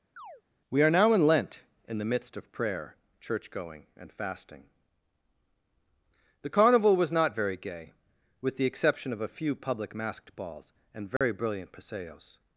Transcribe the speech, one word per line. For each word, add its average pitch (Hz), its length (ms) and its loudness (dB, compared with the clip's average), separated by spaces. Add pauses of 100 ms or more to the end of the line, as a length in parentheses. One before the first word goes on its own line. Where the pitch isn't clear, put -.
(680)
We 139 120 4
are 156 80 6
now 196 220 6
in 185 140 6
Lent 147 360 2 (260)
in 113 100 -4
the 107 60 -4
midst 120 320 -4
of - 140 -12
prayer, 98 460 -6 (240)
church - 300 -6
going, 82 360 -12 (100)
and 87 160 -18
fasting. 92 520 -10 (1800)
The 143 80 -8
carnival 214 460 6
was 165 160 0
not 160 220 2
very 101 220 -2
gay, 85 360 -12 (480)
with 131 160 -2
the 135 80 2
exception 139 480 0
of 104 80 -8
a 107 80 -4
few 147 260 -6
public 107 400 -6
masked 110 400 -8
balls 80 380 -12 (220)
and 104 140 -10
very 127 240 -2
brilliant 98 400 -6
paseos. 85 680 -14 (180)